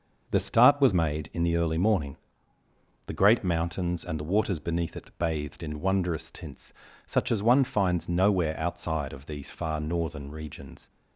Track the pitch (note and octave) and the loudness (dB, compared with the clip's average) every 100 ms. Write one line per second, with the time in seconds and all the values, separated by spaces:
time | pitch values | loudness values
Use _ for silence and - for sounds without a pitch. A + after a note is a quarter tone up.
0 | _ _ _ G2 - A2+ B2+ C#3+ C3+ F2+ | _ _ _ 0 2 6 4 6 2 4
1 | D#2 D#2 D#2 F2 E2+ E2+ E2+ D#2+ G#2 G2 | 2 0 -4 -2 2 2 2 2 2 2
2 | C#2+ C2+ _ _ _ _ _ _ _ _ | -2 -10 _ _ _ _ _ _ _ _
3 | - D#2+ G2 A#2 F2+ E2 E2+ - F2+ F2 | -10 2 4 4 2 2 0 -2 -2 -2
4 | - D#2 D2+ G2+ - E2 E2+ E2 E2 E2+ | -4 -4 0 0 0 -2 -2 -2 -2 -6
5 | - _ E2 D#2+ D2 - D#2+ D2+ F2+ G2 | -14 _ -2 -2 -4 -8 -8 -2 0 0
6 | F2 D#2+ - - D#2 - - - - - | 0 -4 -6 -10 -10 -10 -16 -16 -20 -20
7 | - C3 - G#2+ G#2+ C3+ C3 G#2+ F#2 F2 | -2 -2 0 0 4 4 2 2 2 0
8 | - F2 G2 F#2+ D#2+ D#2 E2+ - - D#2+ | 0 2 4 4 0 0 -4 -4 -2 -2
9 | C#2 C#2 C#2 D2 C#2+ - E2 D#2 D#2 E2+ | -4 -8 -8 -8 -8 -6 -4 -2 -2 -2
10 | E2 D2 C#2 D2+ D#2 - C#2 C#2+ - _ | -2 -6 -8 -8 -8 -10 -12 -14 -20 _
11 | _ | _